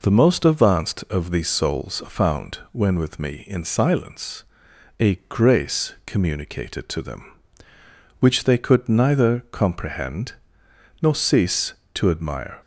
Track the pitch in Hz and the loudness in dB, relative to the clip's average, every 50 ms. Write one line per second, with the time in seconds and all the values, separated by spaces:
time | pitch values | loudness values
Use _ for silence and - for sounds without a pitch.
0 | - 101 98 110 139 175 175 - - 165 156 151 120 104 92 82 - - - - | 2 4 4 6 6 4 4 4 2 2 4 4 4 4 4 2 -2 -6 -10 -12
1 | - _ 104 92 85 85 87 87 78 - - - 80 73 71 65 - - - - | -10 _ -4 -4 -2 0 -2 -2 -2 -2 -2 -2 0 0 -2 -4 -6 -8 -12 -12
2 | - - - - 101 85 76 67 50 50 - - - _ - 117 104 98 92 85 | -12 -12 -2 0 0 0 0 -2 -8 -12 -14 -18 -18 _ -4 -2 0 0 0 0
3 | 80 76 - - 76 73 71 71 - - 101 90 82 - - - 113 160 185 110 | -2 -4 -6 -8 -8 -6 -8 -10 -12 -10 -8 -8 -8 -4 -2 0 2 2 2 0
4 | - - - - - - - - - _ _ _ _ _ - - - _ _ _ | -2 -10 -16 -16 -14 -14 -14 -16 -20 _ _ _ _ _ -20 -20 -20 _ _ _
5 | 117 104 92 - _ _ - - 113 127 127 90 69 - - - - - - - | 2 2 2 0 _ _ -2 4 4 6 6 4 2 -4 -6 -6 -8 -8 -12 -18
6 | _ - - 101 92 82 76 73 73 - - - 58 58 - - - - - 92 | _ -6 -2 0 0 0 -2 -4 -8 -10 -10 -10 -10 -8 -10 -12 -10 -8 -10 -8
7 | 67 69 55 - - - - _ _ _ _ _ - _ _ - - - - - | -8 -8 -14 -14 -16 -20 -20 _ _ _ _ _ -20 _ _ -20 -20 -20 -20 -20
8 | _ _ _ _ - 127 - - - 131 123 120 - - 131 123 - - 110 113 | _ _ _ _ 2 4 4 4 2 2 2 2 4 4 2 2 4 2 2 2
9 | 123 139 147 135 120 113 120 120 - _ - - 110 92 85 - - 78 - - | 4 2 2 2 2 2 2 -2 -6 _ -2 0 0 0 0 -4 -8 -8 -6 -6
10 | 69 65 69 87 127 - - _ _ _ _ _ _ _ _ _ _ _ _ _ | -8 -6 -6 -8 -8 -10 -12 _ _ _ _ _ _ _ _ _ _ _ _ _
11 | - 156 147 - - - - 120 90 90 - - - - - _ _ _ _ - | 0 0 0 0 0 2 4 4 4 2 0 -4 -4 -6 -10 _ _ _ _ 0
12 | - 92 82 80 80 76 71 65 58 - - - _ | 2 2 2 0 -4 -6 -6 -8 -10 -12 -16 -18 _